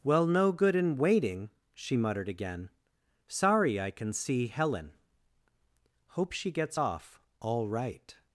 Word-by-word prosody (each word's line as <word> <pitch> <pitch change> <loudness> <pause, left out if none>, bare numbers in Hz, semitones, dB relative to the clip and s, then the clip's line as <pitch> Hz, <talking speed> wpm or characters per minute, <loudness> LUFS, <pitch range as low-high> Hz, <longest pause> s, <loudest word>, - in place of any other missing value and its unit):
"Well, 155 +4 +5
no 185 +3 +5
good 195 +1 +3
in 175 -5 +2
waiting," 135 - +2 0.2
she 130 -1 -3
muttered 105 -4 -1
again. 90 -1 -8 0.6
"Sorry 195 - +3
I 95 0 -3
can 110 +1 -6
see 125 +1 -1
Helen. 115 - -3 1.2
Hope 180 +1 -3
she 190 - -4
gets 155 -2 -3
off - - -3 0.2
all 115 -1 -2
right." 115 +3 -6
130 Hz, 135 wpm, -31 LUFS, 105-175 Hz, 1.2 s, Well